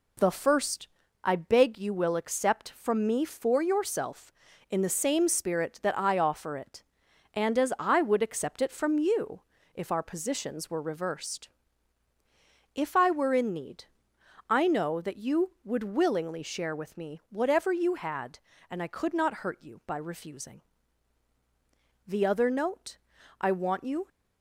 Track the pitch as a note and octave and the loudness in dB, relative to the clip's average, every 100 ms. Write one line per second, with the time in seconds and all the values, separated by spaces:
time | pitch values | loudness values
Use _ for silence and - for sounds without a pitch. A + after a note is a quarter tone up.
0 | _ - F#3+ - C4+ D4 - - - _ | _ 0 0 2 2 2 0 -8 -12 _
1 | _ _ F#3 F3+ E3 A#3 B3+ G#3+ G3+ F#3+ | _ _ -2 -2 4 6 6 2 -6 0
2 | E3+ E3+ - - F#3+ A3+ - - - A3+ | 0 0 -4 0 0 0 -4 -8 -2 0
3 | G#3+ A#3+ D#4 - A#3 B3+ E4+ G4 G4 - | 2 0 -2 -2 2 2 2 0 -2 -4
4 | B2+ - - _ _ - _ F#3+ F#3+ - | -6 -10 -20 _ _ -20 _ 0 0 0
5 | C#4 D#4 E4+ - F#3 E3+ E3 - G3+ - | 2 2 2 2 0 -2 -2 -2 -2 0
6 | G3 F#3+ D#3+ D3+ D#3 C#3+ - - _ _ | 2 4 2 0 -8 -10 -10 -20 _ _
7 | _ _ _ - G#3+ A#3 B3+ G#3 F3 D#4 | _ _ _ -2 0 2 0 -2 2 2
8 | C4 G#3 A3 - D3+ - C4 - D4+ D4+ | 4 2 2 -2 -6 -2 -4 0 0 2
9 | D#4+ A4 - - _ _ _ - E3+ E3 | 2 0 -2 -10 _ _ _ -12 -4 -4
10 | - E3+ F#3 C#4 D3 D3+ - D#3+ D3+ D#3 | -4 -8 -4 -4 -6 -10 -8 -6 -6 -4
11 | F3+ D3 - - - _ _ _ _ _ | -6 -6 -8 -12 -14 _ _ _ _ _
12 | _ _ _ _ _ _ _ - D4 F#4 | _ _ _ _ _ _ _ -6 0 4
13 | F4+ D4+ C4+ B3+ A#3+ E3 C3 - - _ | 4 4 2 2 2 -4 -8 -16 -20 _
14 | _ _ _ - - A#3 F4+ C4+ D3+ E3 | _ _ _ -20 0 2 4 4 2 -2
15 | F#3 G3 A3+ D#4 F#4 _ - A#3+ G#3 G#3+ | -4 -6 -2 0 0 _ -4 -4 -2 2
16 | F4 F#3+ E3 E3 D#3 - E3 D#3 D#3 - | 2 2 -2 -8 -8 -4 -4 -4 -8 -10
17 | D#3+ D#3 _ G3 B3+ D#4 F#4+ F4+ F4 F4+ | -12 -12 _ -2 2 2 2 0 0 -2
18 | D#3+ D3 B2 - _ _ _ F3+ E3+ - | -4 -6 -8 -14 _ _ _ -6 -6 -4
19 | - E4 D#4+ G#3+ F#3+ - D3+ A2 - D3+ | -2 0 0 -2 -8 -8 -16 -16 -8 -6
20 | D#3 E3+ D#3+ C3+ C3 - _ _ _ _ | -6 -12 -14 -14 -16 -18 _ _ _ _
21 | _ _ _ _ _ _ _ _ _ _ | _ _ _ _ _ _ _ _ _ _
22 | - G3+ G3 G3+ B3 C4 E4 F#4+ - - | -6 0 2 4 2 2 -2 -4 -16 -20
23 | _ _ - _ F#3+ F#3 F3+ F#3+ B3+ D4+ | _ _ -20 _ 0 2 0 -2 -2 -6
24 | F#4+ _ _ _ | -6 _ _ _